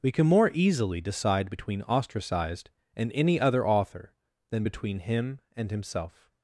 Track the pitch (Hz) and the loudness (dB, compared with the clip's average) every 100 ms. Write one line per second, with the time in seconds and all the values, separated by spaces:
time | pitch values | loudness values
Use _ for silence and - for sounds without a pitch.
0 | 131 - 160 190 226 160 190 151 101 87 | 0 2 6 6 4 4 2 2 0 -2
1 | 85 - 107 95 98 - - 101 - 123 | -4 -2 0 0 -2 -6 -6 -6 0 0
2 | - 110 - 90 82 87 - _ _ - | 0 -8 -4 -4 -2 -6 -12 _ _ -6
3 | 113 123 165 170 131 127 101 104 98 90 | -4 0 2 4 2 2 2 2 0 -8
4 | - _ _ _ _ 113 107 - 104 95 | -18 _ _ _ _ -4 -4 -4 -8 -6
5 | 90 117 127 135 _ - 107 107 98 92 | -4 -4 -4 -10 _ -8 -6 -6 -4 -6
6 | 82 _ _ _ | -8 _ _ _